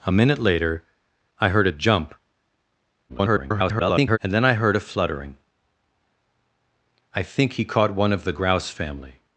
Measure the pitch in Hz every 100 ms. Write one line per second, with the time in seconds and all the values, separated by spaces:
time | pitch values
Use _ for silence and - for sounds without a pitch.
0 | - 95 127 143 107 85 82 82 _ _
1 | _ _ _ _ 101 104 95 76 107 101
2 | 73 - _ _ _ _ _ _ _ _
3 | _ - 101 107 69 101 92 104 95 92
4 | 139 110 98 104 127 110 110 101 - 101
5 | 85 71 69 69 _ _ _ _ _ _
6 | _ _ _ _ _ _ _ _ _ _
7 | _ - 92 - 135 - 107 - 107 98
8 | 104 98 95 85 92 92 - - 78 71
9 | 65 - _